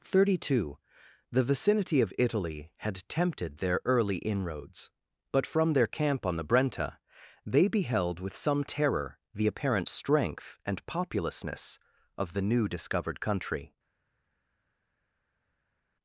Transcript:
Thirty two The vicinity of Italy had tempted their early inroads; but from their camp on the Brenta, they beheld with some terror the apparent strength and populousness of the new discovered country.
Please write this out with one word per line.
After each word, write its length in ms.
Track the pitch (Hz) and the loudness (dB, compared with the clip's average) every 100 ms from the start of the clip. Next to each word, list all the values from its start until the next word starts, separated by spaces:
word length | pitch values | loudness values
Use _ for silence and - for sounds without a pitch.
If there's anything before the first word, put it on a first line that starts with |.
Thirty 500 | - 190 196 180 - | 2 4 4 2 2
two 240 | 131 78 71 _ _ - _ _ | 2 2 -6 _ _ -20 _ _
The 120 | 120 | 0
vicinity 580 | 123 139 - 214 185 143 | 2 4 4 2 2 2
of 120 | 104 - | 2 2
Italy 540 | 120 113 85 76 76 _ | 0 0 -2 -6 -12 _
had 300 | 107 95 - | -6 -6 -6
tempted 500 | - 180 - 85 73 | 0 0 0 -6 -2
their 220 | 90 90 | 0 0
early 320 | - 127 104 95 | 2 2 2 0
inroads; 720 | - 101 90 76 71 - - _ _ _ _ | -2 -2 -2 -6 -8 -12 -12 _ _ _ _
but 140 | 135 | -2
from 280 | - 160 160 | 0 0 2
their 140 | 147 117 | 4 2
camp 380 | - 151 135 | 2 0 0
on 120 | 95 82 | 0 -2
the 80 | |
Brenta, 520 | 78 123 135 - 76 - _ - - _ | 2 2 2 -2 -6 -6 _ -20 -20 _
they 220 | - 127 190 | 0 2 4
beheld 520 | 208 131 113 90 87 | 0 0 0 0 -2
with 160 | 95 | -4
some 280 | - 151 143 | -2 0 0
terror 560 | 143 - 147 85 67 - _ | -2 0 0 0 -4 -10 _
the 140 | 104 107 | 0 0
apparent 420 | - 139 107 - | 0 0 0 0
strength 680 | - - 147 95 - - - - | -4 2 2 2 -4 -14 -10 -6
and 200 | 95 - | -6 -4
populousness 920 | 170 180 107 80 - - - - - _ _ _ - | -6 -2 -2 -2 -4 -6 -6 -6 -8 _ _ _ -8
of 160 | 92 | -4
the 80 | 98 | -2
new 260 | 98 120 101 | 0 2 0
discovered 520 | 87 - 90 85 78 | -2 -2 -2 -2 -4
country. 540 | - 98 - 73 78 _ _ _ _ _ _ _ _ _ _ _ _ _ _ _ _ _ _ _ _ _ _ _ | -2 -2 -2 -6 -6 _ _ _ _ _ _ _ _ _ _ _ _ _ _ _ _ _ _ _ _ _ _ _